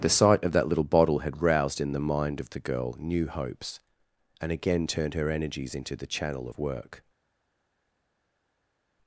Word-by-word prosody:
The 80 - +3
sight 105 +2 +7
of 90 - +1
that 90 - +4
little 80 0 +2
bottle 80 0 +5
had 75 +1 -7
roused 75 -5 +3
in 70 0 -2
the 70 - -2
mind 75 0 -1
of - - -8
the - - -9
girl 60 -2 -4
new 85 +1 -2
hopes, - - -7 0.6
and 80 - -4
again 85 0 0
turned 75 -2 -2
her 75 -2 -1
energies 75 -4 -4
into 65 -2 -7
the - - -11
channel 65 -5 -4
of - - -13
work. 70 -4 -7
75 Hz, 170 wpm, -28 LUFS, 70-80 Hz, 0.6 s, sight